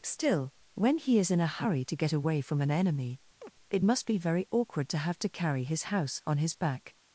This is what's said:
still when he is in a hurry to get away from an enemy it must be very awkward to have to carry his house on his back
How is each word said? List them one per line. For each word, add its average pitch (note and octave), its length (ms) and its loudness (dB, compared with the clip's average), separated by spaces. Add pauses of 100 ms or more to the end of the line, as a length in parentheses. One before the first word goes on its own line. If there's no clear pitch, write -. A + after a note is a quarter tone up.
still D#3+ 460 0 (220)
when C4+ 240 2
he C4 220 4
is F3+ 100 2
in F3+ 100 4
a E3+ 80 2
hurry C#3+ 380 -2
to - 100 -6
get D3+ 180 0
away D3+ 280 0
from C#3+ 200 -2
an C#3+ 100 0
enemy C#3+ 480 0 (500)
it F#3+ 160 2
must A#3 220 2
be A3 120 0
very E3+ 320 0
awkward A3+ 380 -2
to D#3+ 100 -2
have D#3+ 220 -2
to G#3 80 -4
carry C#3 360 -2
his D#3 200 -4
house E3+ 420 -2
on D3+ 120 2
his D#3 180 0
back - 400 -4 (180)